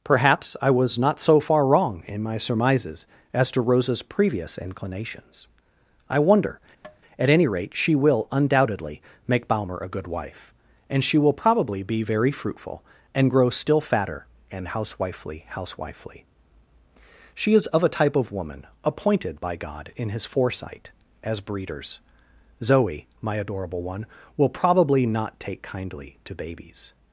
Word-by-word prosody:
Perhaps - - +4
I 135 - +4
was 125 -2 +4
not 140 +5 +1
so 155 -2 +7
far 150 -1 +2
wrong 130 - +2
in 105 +1 -7
my 110 0 -5
surmises 120 - +1 0.3
as 130 +1 +3
to 130 - +1
Rosa's 125 0 +2
previous 205 -1 -1
inclinations 95 +4 -10 0.6
I 130 - 0
wonder; 195 +6 +4 0.6
at 130 - +3
any 165 +2 +6
rate 90 -7 -5
she 160 - +2
will 150 +2 +3
undoubtedly 130 - +1 0.3
make 125 -1 0
Baumer 100 -5 -3
a 95 - -9
good 95 -1 -8
wife, 85 -2 -10 0.3
and 135 -1 0
she 130 +4 +3
will 145 -1 +5
probably 165 - +1
be 110 +3 -3
very 110 +4 +1
fruitful 140 - -9 0.3
and 135 -1 +3
grow 130 -1 +4
still 150 +5 +5
fatter 90 - -3 0.2
and 95 -2 -10
housewifely 95 -7 -4
housewifely. - - -11 1.1
She 215 - +1
is 215 - +6
of 160 +2 +1
a 170 - +2
type 150 -1 +2
of 130 -8 0
woman 75 -8 -10 0.2
appointed 180 - -1
by 90 -1 -6
God 75 -2 -13
in 115 -4 -6
his 115 0 0
foresight 125 -3 -1 0.3
as 110 -1 -3
breeders. 100 -2 -8 0.6
Zoe, 115 - +3 0.2
my 105 -1 -4
adorable 95 -4 -6
one, 95 +5 -8 0.3
will 140 -3 +3
probably 145 -6 +3
not 110 -1 -4
take - - -10
kindly 85 -8 -12
to - - -12
babies. 85 +1 -9
115 Hz, 150 wpm, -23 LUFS, 95-140 Hz, 1.1 s, so